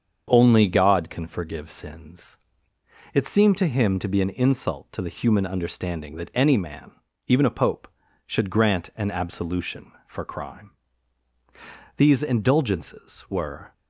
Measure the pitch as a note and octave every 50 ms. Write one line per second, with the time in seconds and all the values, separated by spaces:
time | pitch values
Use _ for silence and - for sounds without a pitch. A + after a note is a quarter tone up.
0 | _ _ _ _ _ - B2+ A#2+ B2 B2 A2+ A2 G#2+ F#2 F2 F#2+ F#2 G2 G2 F2+
1 | D#2+ C#2+ - - E2 D#2+ - - E2+ D#2 E2 D2+ D2+ D2+ - - - D#2 D2+ D#2
2 | D#2+ E2 F2+ - - - _ _ _ _ _ _ _ _ _ _ _ _ _ _
3 | - - _ C3+ B2+ - - G3 G#3 G#3 F#3+ - F#3+ D#3 A#2 C3+ A#2 G2+ F#2+ F#2+
4 | - G2 F#2+ G2+ F#2+ F#2+ - - B2 C3+ C3+ - - - D2 C#2 - _ - -
5 | F#2 F2 - - - A#2 G#2+ G2+ F#2+ F2 F#2 F#2 E2+ E2+ - - - F2+ F2 E2
6 | D2+ D2 D2+ E2 E2+ - _ A#2+ C3+ D3+ C#3 G#2 F2 D2+ C#2+ C#2+ C2 A#1 _ _
7 | _ _ _ _ _ - B2+ C3 C#3+ A#2 - - C3 G#2+ - - - - _ _
8 | _ _ _ _ _ _ - - G#2+ F#2+ F2+ A2 A2 G#2+ G2 F2+ - - _ -
9 | G#2+ G2+ F2 F2 F2+ F2 - - F2+ E2 F2+ F2+ E2+ - - - C2+ _ _ _
10 | _ _ - - E2 - - - D2 C#2 - G2 G#2+ G2+ _ _ _ _ _ _
11 | _ _ _ _ _ _ _ _ _ _ _ - - - - - - - _ -
12 | C#3 D3+ C#3+ A#2 D3 D3 B2 A2+ G2 B2+ C#3 D#3+ C#3 G#2+ G2 E2 - - - -
13 | _ - - - - _ G2 F2+ D#2+ D2 C#2 C#2 - - _ _ _